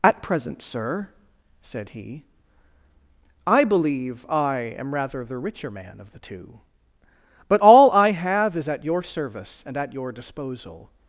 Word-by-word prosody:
At - - +4
present, - - -5
sir," 175 - -7 0.5
said 105 -2 -11
he, 115 +7 -16 1.2
"I 270 +6 +5
believe 140 - -2
I 145 -3 -1
am 120 +4 -9
rather 135 -2 -5
the 125 +2 -11
richer 205 - -9
man 95 -3 -17
of 105 0 -22
the - - -24
two; - - -18 0.9
but 205 +1 +2
all 245 +6 +10
I 205 +1 +5
have 195 +2 -1
is 155 -2 -5
at 150 0 -7
your 175 +3 -2
service, 125 - -9
and 140 - -13
at 145 -1 -6
your 130 -2 -9
disposal. 125 0 -13
145 Hz, 150 wpm, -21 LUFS, 125-185 Hz, 1.2 s, all